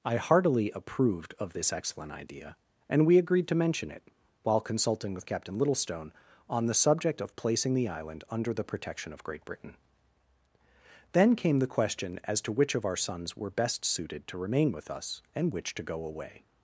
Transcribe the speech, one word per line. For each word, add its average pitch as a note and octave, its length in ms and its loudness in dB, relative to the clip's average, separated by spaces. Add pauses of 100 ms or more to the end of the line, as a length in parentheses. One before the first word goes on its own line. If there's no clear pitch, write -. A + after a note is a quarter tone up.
I A#2+ 120 0
heartily C3 560 4
approved G2 680 0
of F#2 160 -6
this E2+ 180 -2
excellent - 400 -8
idea, - 440 -14 (340)
and D3+ 160 6
we F3 140 8
agreed F3+ 300 2
to F3 60 2
mention E3 360 0
it, D2+ 100 -14 (400)
while A2 180 4
consulting A2 540 -2
with F#2 140 -10
Captain G#2 320 -6
Littlestone F#2+ 520 -2 (380)
on A#2 160 0
the A#2 80 0
subject D#3 480 2
of G2+ 140 -8
placing A#2+ 400 0
the B2+ 120 2
island D#2+ 440 -8
under A2+ 200 -2
the G#2+ 120 -4
protection - 500 -8
of D2 100 -16
Great D2+ 220 -10
Britain. - 300 -12 (1400)
Then G#3+ 240 8
came D3+ 240 2
the C3 80 4
question G2 560 -2
as G#2+ 180 -2
to - 100 -4
which C#3+ 220 2
of A2+ 120 -2
our F#2 100 0
sons F2 420 -6
were G2+ 140 -6
best - 340 -2
suited - 440 -6
to F#2 100 -10
remain A#2+ 340 2
with D2+ 180 -10
us, - 320 -10 (140)
and E3 160 0
which E2 220 -6
to E2+ 100 -8
go D#2+ 220 -6
away. D#2 380 -10 (200)